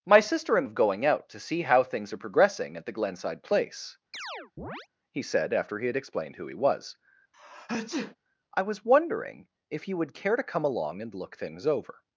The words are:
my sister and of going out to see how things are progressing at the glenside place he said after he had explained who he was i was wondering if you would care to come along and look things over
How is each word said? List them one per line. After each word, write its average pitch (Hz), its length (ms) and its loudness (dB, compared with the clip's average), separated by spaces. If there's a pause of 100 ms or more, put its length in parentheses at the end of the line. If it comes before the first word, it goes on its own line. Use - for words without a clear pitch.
my 202 140 10
sister 247 380 2
and 147 100 2
of 110 120 -8
going 107 300 4
out 143 240 2
to 107 120 -16
see 165 200 -4
how 131 240 6
things 107 300 -6
are 101 100 -12
progressing 101 540 2
at 82 80 -12
the 113 80 -8
glenside 90 480 -4
place - 560 -2 (1120)
he 135 100 -6
said 82 320 0
after 104 260 -2
he 120 80 -4
had 120 100 -2
explained 80 400 -6
who 87 100 -10
he 65 80 -12
was 98 420 -2 (1600)
i 190 80 0
was 202 220 -6
wondering 226 600 2 (240)
if 156 160 -8
you 190 100 -4
would 160 180 -2
care 202 200 0
to 240 80 -2
come 160 220 -2
along 92 360 -2
and 110 140 -10
look 92 220 -10
things 85 280 -10
over 135 380 -2 (140)